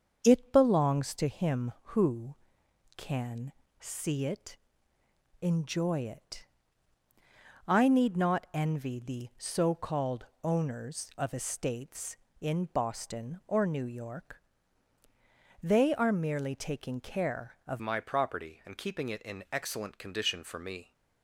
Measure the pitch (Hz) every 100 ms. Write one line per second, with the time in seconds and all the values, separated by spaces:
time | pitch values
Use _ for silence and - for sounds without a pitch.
0 | _ _ 233 247 - 269 262 180 143 143
1 | 139 - 147 - 170 127 120 - - 226
2 | 170 117 120 - _ _ _ _ _ -
3 | - 135 120 117 131 _ _ _ - -
4 | - 143 135 202 - - _ _ _ _
5 | _ _ _ _ 175 165 143 170 175 160
6 | 117 - _ - - _ _ _ _ _
7 | _ _ _ - - - - 190 262 262
8 | 247 180 180 180 - 151 156 156 135 123
9 | 120 123 120 - - - 165 165 - 151
10 | 131 123 - _ 160 165 156 117 117 156
11 | - - 135 131 - - 139 120 139 -
12 | - - _ _ 151 165 180 135 117 -
13 | - 117 117 175 - 214 196 147 123 120
14 | 117 123 _ - _ _ _ _ _ _
15 | _ _ _ _ _ - 165 214 285 311
16 | 233 190 156 147 135 135 - 143 - 127
17 | - 196 170 123 120 - - 127 110 110
18 | - 139 131 87 80 78 - 98 196 190
19 | 131 107 110 98 - - - 110 101 -
20 | 101 95 107 90 80 85 92 92 87 _
21 | _ _